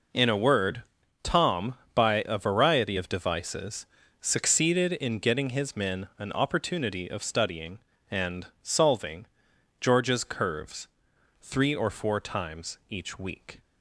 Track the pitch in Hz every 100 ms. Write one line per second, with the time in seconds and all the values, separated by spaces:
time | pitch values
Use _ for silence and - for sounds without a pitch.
0 | _ 117 120 104 123 127 95 117 - _
1 | _ _ - 175 151 87 110 131 _ -
2 | 110 107 - 107 107 98 151 151 104 95
3 | 90 92 90 82 - - 95 - - _
4 | _ _ - - - - 160 175 180 180
5 | 127 110 120 120 135 131 139 - 98 92
6 | 98 - 101 - 139 170 - 175 117 92
7 | 90 104 - 127 104 82 80 92 _ _
8 | _ 98 90 90 - _ - - 156 120
9 | - 82 110 _ _ _ _ _ 139 123
10 | 120 123 - - 98 78 - - - _
11 | _ _ _ _ - 135 143 147 107 -
12 | 107 104 - 104 82 80 - - _ 98
13 | - - 95 - - - _ _